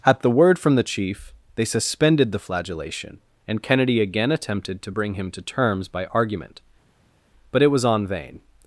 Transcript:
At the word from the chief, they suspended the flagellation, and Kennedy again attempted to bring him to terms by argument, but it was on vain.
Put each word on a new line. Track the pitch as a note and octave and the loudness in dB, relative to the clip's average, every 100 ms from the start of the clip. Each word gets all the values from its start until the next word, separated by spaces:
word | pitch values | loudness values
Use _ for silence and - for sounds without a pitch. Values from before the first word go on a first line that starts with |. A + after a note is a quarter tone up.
At | - C3 | 4 4
the | B2 | 2
word | A#2+ F3+ F3+ | 6 6 6
from | D#3 | 4
the | C3 | 2
chief, | - - F#2+ G2+ - - _ | 0 -4 -4 -6 -12 -20 _
they | - | -4
suspended | A2+ A#2 - - D#3 D#3 A#2+ | -2 -2 -4 0 2 4 2
the | G2+ | 0
flagellation, | - F2+ F2 D#2+ D2 - - - _ _ - | -6 -6 -6 -8 -10 -12 -14 -20 _ _ -6
and | G#2+ | -6
Kennedy | - C3 B2+ A#2 | 0 2 4 2
again | G2+ G#2+ A#2+ | 0 0 0
attempted | D#3 - G2+ - F#2+ | -2 -4 -6 -6 -12
to | - | -8
bring | G2 G#2 | -6 -6
him | G2 F#2 | -6 -8
to | - | -10
terms | - - A#2+ G2 F2+ | -8 -2 0 0 -6
by | F2 A2+ | -8 -4
argument, | A#2 A2+ G2 C2+ - _ _ _ _ _ _ _ _ _ | -2 -2 -4 -10 -20 _ _ _ _ _ _ _ _ _
but | C3 | 2
it | D3 | 4
was | C#3 | 4
on | A#2+ A2 | 2 2
vain. | G2 F#2 C2 C2 _ _ | 0 -6 -10 -18 _ _